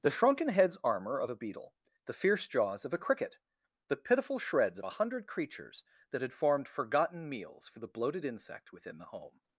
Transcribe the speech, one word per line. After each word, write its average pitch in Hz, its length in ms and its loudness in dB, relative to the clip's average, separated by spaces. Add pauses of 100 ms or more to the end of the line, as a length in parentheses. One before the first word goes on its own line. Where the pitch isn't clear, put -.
The 143 100 4
shrunken 277 380 4
heads 190 340 4
armor 113 360 0
of 120 100 -2
a 117 60 -6
beetle, - 400 -10 (300)
the 120 80 -8
fierce 196 340 2
jaws 104 380 2
of 135 80 -4
a 160 40 -4
cricket - 400 -2 (520)
the 139 60 2
pitiful 262 420 0
shreds 104 400 2
of 95 80 -8
a 95 60 -6
hundred 226 400 -4
creatures - 580 -8 (260)
that 127 120 -2
had 131 100 -4
formed 143 340 2
forgotten 156 640 -2
meals 90 400 -10
for 117 120 -18
the 113 60 -8
bloated 147 380 -4
insect 110 480 -8
within 87 240 -14
the 85 80 -18
home. - 360 -14 (180)